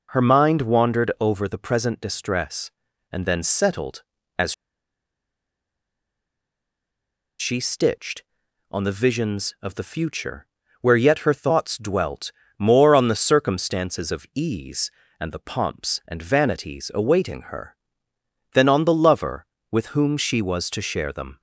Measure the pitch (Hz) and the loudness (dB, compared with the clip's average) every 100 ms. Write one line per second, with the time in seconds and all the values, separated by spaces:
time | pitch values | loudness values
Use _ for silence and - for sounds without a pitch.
0 | _ 135 120 135 151 160 113 117 120 117 | _ 0 4 6 4 2 2 2 4 2
1 | 110 - 107 101 98 104 - 120 117 - | -2 0 0 0 -4 -6 -4 -2 -2 -4
2 | 101 - - 92 78 - - _ _ _ | -6 -6 -2 -4 -4 -8 -10 _ _ _
3 | _ 92 90 87 82 - 202 95 67 - | _ -6 -2 -2 0 0 0 -2 -10 -10
4 | _ _ _ - 85 - _ _ _ _ | _ _ _ -4 -4 -4 _ _ _ _
5 | _ _ _ _ _ _ _ _ _ _ | _ _ _ _ _ _ _ _ _ _
6 | _ _ _ _ _ _ _ _ _ _ | _ _ _ _ _ _ _ _ _ _
7 | _ _ _ _ - 123 - - 160 - | _ _ _ _ -6 -4 -4 0 0 0
8 | - - _ _ _ _ _ - 98 98 | -10 -14 _ _ _ _ _ -4 -4 0
9 | 127 117 110 101 - - 98 - 98 160 | 0 0 -4 -4 -6 -8 -10 -10 -10 -6
10 | 165 - 65 67 _ _ _ _ 123 120 | -6 -6 -10 -12 _ _ _ _ 4 6
11 | 131 156 - 143 139 160 - - 110 92 | 6 4 0 0 2 0 0 -6 -2 -2
12 | 78 67 - _ _ _ 104 123 147 147 | -2 -6 -12 _ _ _ 4 8 8 6
13 | 123 107 - 147 - 92 - 98 92 - | 4 0 2 2 2 -2 -2 -4 -4 -6
14 | 82 78 - 131 165 92 65 67 - _ | -6 -6 -6 -6 -6 -6 -8 -6 -6 _
15 | _ _ 80 76 - 131 90 - - - | _ _ -10 -10 -10 -4 -4 -4 -6 -6
16 | - 85 82 139 139 85 78 69 - - | -8 -12 -2 0 2 -2 -8 -10 -6 -2
17 | 110 175 170 67 - 58 - _ _ _ | 2 2 0 -10 -12 -14 -14 _ _ _
18 | _ _ _ _ _ 131 135 143 160 165 | _ _ _ _ _ 2 4 4 4 4
19 | 160 135 67 69 _ _ _ 113 - 147 | 4 4 0 -8 _ _ _ -4 -2 -2
20 | 147 147 - 120 92 87 - - - 92 | 0 -2 -2 -2 -2 -2 -4 -6 -6 -4
21 | 73 69 67 67 | -4 -6 -12 -14